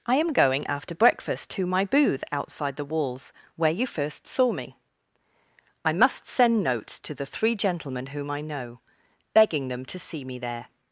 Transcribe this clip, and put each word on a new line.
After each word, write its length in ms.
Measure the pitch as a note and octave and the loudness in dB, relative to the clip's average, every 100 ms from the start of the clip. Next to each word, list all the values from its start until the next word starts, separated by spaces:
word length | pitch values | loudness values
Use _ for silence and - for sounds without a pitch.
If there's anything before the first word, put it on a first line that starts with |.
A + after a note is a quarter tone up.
I 100 | - | 2
am 180 | C4+ E4 | 2 2
going 320 | A#3 C#3 C3+ - | 4 4 2 -2
after 280 | C#3+ - | -6 -6
breakfast 540 | D#3+ A#3 - - C3 - | 4 4 4 -4 -4 -4
to 140 | - F3+ | -4 0
my 180 | F#3 | 0
booth 380 | G3 C#4+ C4+ C#3 - | 2 4 4 0 -2
outside 460 | D3 - - D3 C#3 | -4 -4 -4 -4 -4
the 80 | |
walls, 480 | C#3+ D#3+ C#3 C3 - - _ - | -2 0 0 -4 -10 -16 _ 0
where 140 | D#3+ | 0
you 160 | F3 B3 | 2 -2
first 400 | - D3 - - | -2 -4 -6 -6
saw 260 | - B3+ | 2 2
me. 240 | E3 B2+ - _ _ _ _ _ _ _ _ _ _ | 2 -8 -16 _ _ _ _ _ _ _ _ _ _
I 80 | D#3 | -2
must 340 | E3 B3 - - | 2 2 2 -6
send 380 | - A#3+ A#3 | 4 4 4
notes 340 | D3+ B2 - - | 2 0 -2 -8
to 140 | - | -6
the 120 | C#3+ C#3 | -6 -6
three 280 | - A3+ | 0 0
gentlemen 540 | A3+ G3 F3 C#3+ B2+ C3 | 2 0 -2 -4 -6 -6
whom 220 | D3 C#3+ | -6 -6
I 100 | C#3+ | -6
know, 400 | D#3 D3 A#2+ A#2+ _ _ _ _ _ | -6 -6 -8 -12 _ _ _ _ _
begging 340 | A3 A3 D3+ C3 | 4 4 2 -2
them 180 | B2 C3+ | -4 -6
to 140 | F3+ | -8
see 240 | - D#3 | -6 -8
me 140 | C3 B2+ | -8 -6
there." 300 | A#2+ A#2+ A2+ _ _ | -6 -6 -10 _ _